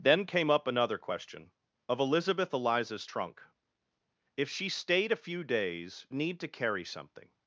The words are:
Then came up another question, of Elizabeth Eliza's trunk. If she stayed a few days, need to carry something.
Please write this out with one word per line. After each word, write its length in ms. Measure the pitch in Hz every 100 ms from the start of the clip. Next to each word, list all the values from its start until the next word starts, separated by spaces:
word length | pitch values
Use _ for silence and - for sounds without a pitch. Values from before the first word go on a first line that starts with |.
Then 220 | 131 170
came 240 | 202 175 156
up 160 | 147
another 320 | 131 123 117 104
question, 540 | - 87 - 80 80 _ _ _ -
of 120 | 123
Elizabeth 520 | 135 160 170 180 185
Eliza's 540 | 135 120 120 117 107
trunk. 400 | - 113 90 - - _ _ _ _ _ _ _ _ -
If 120 | 139
she 200 | - 190
stayed 420 | - - 175 185
a 60 | 220
few 260 | - 175
days, 640 | 147 117 95 85 87 - -
need 260 | 135 160 180
to 60 | 113
carry 380 | - 117 101
something. 440 | 82 - 71 - - _